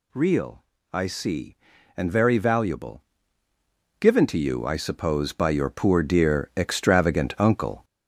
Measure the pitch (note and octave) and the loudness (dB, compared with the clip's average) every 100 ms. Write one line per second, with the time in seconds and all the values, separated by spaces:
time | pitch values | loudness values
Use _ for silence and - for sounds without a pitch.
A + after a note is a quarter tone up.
0 | _ B2+ F3 E3 B1+ A#1 _ _ _ F2+ | _ -2 0 0 -2 -12 _ _ _ -6
1 | F#2 - A2 D2+ - _ _ _ _ - | -4 -4 -4 -4 -8 _ _ _ _ -6
2 | F2+ G#2 A#2+ A#2+ A2+ A#2 G#2+ C2 A#1 G#1+ | -2 2 2 2 0 0 -2 -6 -10 -16
3 | _ _ _ _ _ _ _ _ _ _ | _ _ _ _ _ _ _ _ _ _
4 | G#3 A#3 D3+ E2+ C#2 B1 A#1 D#2 - D2+ | 4 4 2 0 -2 -4 -4 -6 -6 -4
5 | E2 D2 C#2+ - E2 D2 C2+ - G#2 F2+ | -2 -2 -4 -2 -2 0 -4 -2 2 2
6 | D2 F2 D#2+ D2 - - F2 - - F#2 | 2 2 4 2 -4 -6 -6 -2 2 4
7 | E2 D#2+ C#2 - G#2+ G#2+ A1 - _ _ | 4 0 -4 0 2 2 -4 -10 _ _